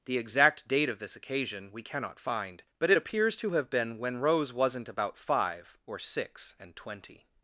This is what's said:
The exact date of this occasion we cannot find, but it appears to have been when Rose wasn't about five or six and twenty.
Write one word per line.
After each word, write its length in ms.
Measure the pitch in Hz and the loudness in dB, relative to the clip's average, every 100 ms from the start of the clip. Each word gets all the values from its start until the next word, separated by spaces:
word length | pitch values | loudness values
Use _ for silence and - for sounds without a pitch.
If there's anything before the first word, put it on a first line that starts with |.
The 120 | - 127 | -2 -4
exact 500 | 113 120 147 - - | 0 6 6 4 0
date 220 | 135 147 | 2 2
of 100 | 101 | -4
this 160 | 104 | -10
occasion 560 | - - 139 120 101 98 | -12 -6 -4 -4 -8 -12
we 120 | 107 | -14
cannot 380 | 113 143 104 - | -8 -6 -6 -6
find, 420 | 131 117 95 90 _ _ | -6 -4 -6 -12 _ _
but 120 | 170 | 6
it 80 | |
appears 420 | 190 - 214 220 214 | 6 4 0 0 0
to 140 | 214 | 0
have 200 | 170 127 | 0 2
been 260 | 127 113 113 | 0 0 -2
when 200 | 123 123 | -4 0
Rose 360 | 143 165 143 | 2 2 0
wasn't 360 | 120 131 123 113 | 2 2 2 -6
about 280 | 104 101 - | -2 -4 -4
five 600 | - 139 90 87 85 - - | 0 2 2 -2 -14 -20 -10
or 120 | 104 | -10
six 560 | - - - - - - | -6 -4 -6 -10 -18 -16
and 160 | 90 | -18
twenty. 520 | - 113 104 - 117 _ _ | -14 -12 -12 -14 -20 _ _